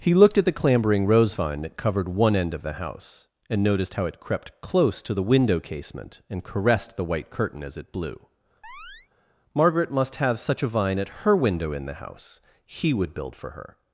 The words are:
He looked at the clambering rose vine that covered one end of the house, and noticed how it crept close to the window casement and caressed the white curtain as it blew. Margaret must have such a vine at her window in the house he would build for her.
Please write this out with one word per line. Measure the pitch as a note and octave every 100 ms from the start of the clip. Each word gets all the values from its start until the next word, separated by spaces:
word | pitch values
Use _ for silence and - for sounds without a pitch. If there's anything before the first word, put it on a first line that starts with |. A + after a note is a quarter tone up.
He | -
looked | F3 G3+ G#3
at |
the | F3+
clambering | - D3 B2 A2 G2+ G2
rose | A2+ A2+
vine | - D#2 D2
that | D#2
covered | - A2+ G2 F2+
one | F#2 A2
end | G2+ E2+
of | D#2+
the | D2+ D2+
house, | E2+ G1+ - - _ _ _
and | G#2+
noticed | G2+ G2 F#2
how | -
it | F2 -
crept | - G2+ - _
close | - F#3 C3+ -
to | -
the | F#2+ F#2+
window | C3 A#2+ F2
casement | - D2 - C2+ G#1 - _
and | F#2
caressed | - G#2 G#2 A2 -
the | -
white | E2+ E2 -
curtain | - A2 D2
as | C#2+
it | D2 D2
blew. | F#2+ D#2+ - _ _ _ _ A#5 C6+ C6+ C6+ _ _ _ _ _
Margaret | D3 E3 E3 E3+
must | C#3 C3 -
have | C3+ A2+
such | - C3+
a | B2
vine | A2 G2 F#2+
at | G2 -
her | G#3 G3+
window | B2 F2 D#2+
in | C#2+ C2+
the |
house | C#2+ - G1+ - - _ _ _
he | - E3
would | A#2 E2+
build | D2+ C2+ -
for | C2
her. | - - _ _